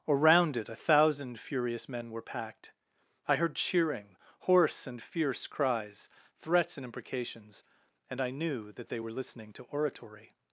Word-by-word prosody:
Around 155 Hz, 0 st, +6 dB
it 110 Hz, -, -3 dB
a 115 Hz, -, -8 dB
thousand 145 Hz, -3 st, +3 dB
furious 120 Hz, -4 st, -3 dB
men 120 Hz, -3 st, -7 dB
were 115 Hz, 0 st, -6 dB
packed. -, -, -9 dB, 0.5 s
I -, -, +5 dB
heard 165 Hz, -2 st, 0 dB
cheering, 145 Hz, -, +1 dB, 0.2 s
hoarse 180 Hz, -5 st, +4 dB
and 120 Hz, -2 st, -8 dB
fierce 145 Hz, -1 st, -1 dB
cries, 115 Hz, -7 st, -2 dB, 0.3 s
threats 175 Hz, 0 st, +2 dB
and 135 Hz, -, -7 dB
imprecations, 115 Hz, -3 st, -7 dB, 0.5 s
and 130 Hz, -, -6 dB
I 130 Hz, -1 st, 0 dB
knew 135 Hz, -7 st, -4 dB
that 120 Hz, +3 st, -12 dB
they -, -, -4 dB
were 115 Hz, 0 st, -6 dB
listening 115 Hz, -3 st, -6 dB
to -, -, -11 dB
oratory. 115 Hz, -7 st, -5 dB
125 Hz, 155 wpm, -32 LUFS, 115-150 Hz, 0.5 s, Around